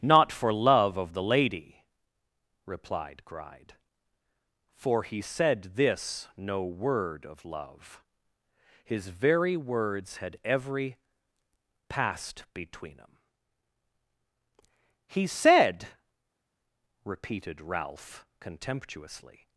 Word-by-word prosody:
'Not 155 +4 +8
for 115 -3 0
love 105 -3 +5
of 90 -3 -5
the 95 - -4
lady,' 105 - 0 0.8
replied - - -9
Gride, - - -16 1.0
'for 115 -2 -1
he 105 +2 -7
said 100 - -1
this 140 +3 0
no 95 0 -5
word 90 - -3
of 75 +1 -18
love 75 -3 -13 0.8
his 105 -4 -6
very 170 - +2
words 110 - -4
had 90 -1 -10
every 135 -1 -2 0.9
passed - - -4
between - - -14
'em.' - - -30 1.9
'He 190 0 -1
said!' 330 - +6 1.2
repeated - - -9
Ralph, - - -8
contemptuously. 130 - -11
110 Hz, 90 wpm, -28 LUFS, 95-135 Hz, 1.9 s, Not